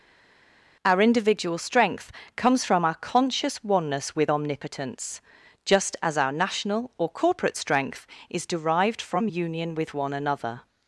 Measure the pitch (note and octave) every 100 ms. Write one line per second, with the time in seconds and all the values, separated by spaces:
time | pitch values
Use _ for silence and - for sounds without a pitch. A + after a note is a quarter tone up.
0 | _ _ _ _ _ _ _ _ G3 F#3
1 | A3 A#3+ G#3+ G#3+ F3+ E3+ - B3 G3+ -
2 | - - - - A#3+ B3+ - F#3 E3 D#3+
3 | - B3 C4 - C#4+ - G#3 F#3+ D#3 C#3
4 | - - D3+ D3 D3 C#3 D3 - C3+ -
5 | - - _ _ - _ - G3 - -
6 | E3+ D3+ C3+ D3 F#3+ - G3+ G#3+ B3 -
7 | E3 - E4+ F4+ F#3+ - - C#3+ C3 -
8 | - - - - - F3 D#3 E3 G3+ A3
9 | - F3+ A3 E3 E3+ E3 E3 D#3 D#3+ D3
10 | C#3 C#3+ C#3+ C#3+ A2+ A#2+ _ _